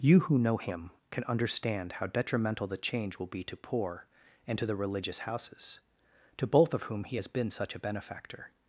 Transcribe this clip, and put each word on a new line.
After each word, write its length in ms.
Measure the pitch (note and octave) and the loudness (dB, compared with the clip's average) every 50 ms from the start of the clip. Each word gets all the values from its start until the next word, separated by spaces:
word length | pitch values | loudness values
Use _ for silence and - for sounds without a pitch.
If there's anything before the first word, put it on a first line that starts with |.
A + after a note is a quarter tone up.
| B2+ | 10
You 180 | C#3 F3 F#3 | 10 10 10
who 180 | - - D3 B2 | 8 6 4 4
know 180 | A#2 A2+ A2+ | 4 4 2
him 320 | G#2 - - F2+ E2+ E2+ E2+ - _ _ _ | 2 -2 -4 -6 -6 -8 -12 -16 _ _ _
can 120 | - C3 A#2+ | -6 -6 -2
understand 640 | - A#2+ A2+ A#2+ A2+ - - - A#2 G#2+ G2 F2+ F2+ - | 0 0 2 2 0 -2 -2 -2 -2 -2 -2 -4 -6 -4
how 140 | - G2 | -4 -4
detrimental 580 | F#2+ - A#2+ B2 - - A#2 A2 A2 A2 - G#2 | -2 0 -2 0 0 0 0 2 0 0 -2 -4
the 100 | F#2+ F#2+ | -4 -4
change 440 | F#2 - - - A#2+ G#2+ G2 - - | -4 -4 -4 -2 -2 -4 -4 -6 -6
will 80 | F#2 | -8
be 160 | F2 - F#2+ F#2+ | -6 -6 -8 -8
to 120 | - - | -8 -10
poor 520 | - - - C3 A#2+ G2+ F2+ F2 F2 - _ _ - - - - _ _ | -12 -8 -4 -2 -2 -2 -2 -6 -8 -14 _ _ -20 -20 -20 -20 _ _
and 100 | - A2+ | -4 -2
to 80 | A2 A#2+ | -2 0
the 100 | G#2+ G#2+ | -2 0
religious 440 | G2 G2+ G2 G2 G2 F#2+ F#2+ F2 - | 0 0 0 0 -2 -2 -4 -6 -6
Houses, 600 | - A2 A#2 A#2+ - - - - - - - - _ _ _ _ _ _ _ - - - _ | -6 -6 -6 -6 -6 -10 -12 -12 -10 -10 -10 -12 _ _ _ _ _ _ _ -20 -20 -20 _
to 100 | - C3+ | -4 0
both 260 | G#2+ - C#3+ E3 D#3 - | 6 8 6 8 6 2
of 100 | A2+ - | -4 -4
whom 200 | - A2+ G#2 G2+ | -4 -6 -6 -4
he 140 | - B2+ | -4 -4
has 120 | A2 F#2+ | -6 -6
been 220 | - - C3 A#2 A2 | -4 -4 -2 -2 -2
such 260 | - - G2+ - - | -2 -4 -6 -6 -6
a 40 | E2+ | -6
benefactor. 720 | - G#2 G#2 G2+ - - F#2 - - - - - - - _ _ _ | -4 -4 -4 -4 -6 -10 -14 -14 -12 -16 -16 -16 -16 -20 _ _ _